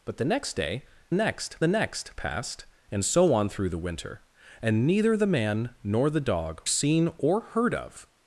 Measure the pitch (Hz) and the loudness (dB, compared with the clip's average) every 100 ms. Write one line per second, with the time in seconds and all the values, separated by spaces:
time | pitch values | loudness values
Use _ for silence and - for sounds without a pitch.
0 | - 104 151 269 - - 76 113 - - | -10 -4 0 0 -2 -4 -4 -4 -10 -20
1 | _ 180 208 - - - 160 214 170 - | _ 0 0 -2 -12 -2 0 2 -2 -6
2 | - - 73 76 135 - - _ _ 101 | -12 -8 -6 -6 -8 -12 -18 _ _ -2
3 | 95 170 180 113 101 - 95 85 87 82 | 2 4 6 4 2 -2 -2 -2 -6 -8
4 | - - _ _ - - 113 110 135 202 | -10 -16 _ _ -20 -6 0 2 4 4
5 | 220 214 208 156 107 107 120 - 104 107 | 4 2 2 2 2 0 -4 -6 -2 2
6 | 147 156 127 87 80 80 - - 143 160 | 2 0 0 -2 -2 -6 -4 0 2 2
7 | 165 - 139 202 - 226 240 67 62 - | 2 0 0 0 0 0 0 -2 -8 -16
8 | - _ | -20 _